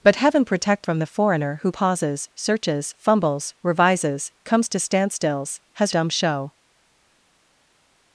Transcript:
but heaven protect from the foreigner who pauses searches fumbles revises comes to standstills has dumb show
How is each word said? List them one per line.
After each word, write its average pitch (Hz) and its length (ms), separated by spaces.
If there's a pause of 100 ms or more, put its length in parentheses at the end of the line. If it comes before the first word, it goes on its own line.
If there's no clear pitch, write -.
but 202 120
heaven 285 300
protect - 420
from 165 160
the 156 80
foreigner 151 560
who 185 80
pauses 175 680
searches 165 640
fumbles 170 640
revises 170 680 (120)
comes 226 260
to 196 80
standstills 160 840 (140)
has 202 200
dumb 165 200
show 147 420 (1600)